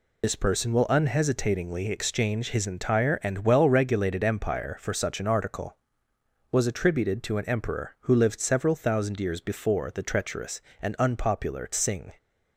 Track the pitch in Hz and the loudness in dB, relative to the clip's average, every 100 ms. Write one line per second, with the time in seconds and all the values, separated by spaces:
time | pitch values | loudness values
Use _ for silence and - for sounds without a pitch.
0 | _ _ 110 - 101 92 120 117 120 139 | _ _ -4 0 0 0 0 2 4 2
1 | 147 147 151 123 107 92 87 87 104 95 | 2 2 0 0 0 0 -2 -4 -4 -4
2 | - - 107 107 120 113 101 90 - 110 | -2 0 0 0 -2 -2 -2 -4 0 2
3 | 127 165 101 98 110 127 156 127 131 110 | 2 0 -2 0 4 6 6 4 4 2
4 | 98 92 104 107 90 64 62 - - - | 0 0 0 0 -2 -4 -6 -8 -6 -4
5 | 90 - 101 110 98 - - _ _ _ | -4 -2 0 0 -2 -8 -10 _ _ _
6 | _ _ _ _ _ 127 120 - 180 151 | _ _ _ _ _ 2 2 2 0 2
7 | 98 104 - 107 104 120 - 76 71 _ | -2 -2 -2 -4 -2 -4 -2 -6 -8 _
8 | - 123 113 - - 131 160 156 120 110 | 2 4 4 2 0 2 2 0 0 0
9 | 104 101 95 85 - - 110 98 67 - | -2 -4 -4 -4 -6 -4 0 0 -2 -8
10 | - 104 - - - - _ - 104 - | -2 -2 -2 -10 -10 -12 _ -8 -6 0
11 | 127 117 113 101 80 69 62 - - 92 | 0 2 0 0 -4 -6 -6 -4 -4 -4
12 | - - _ _ _ | -10 -20 _ _ _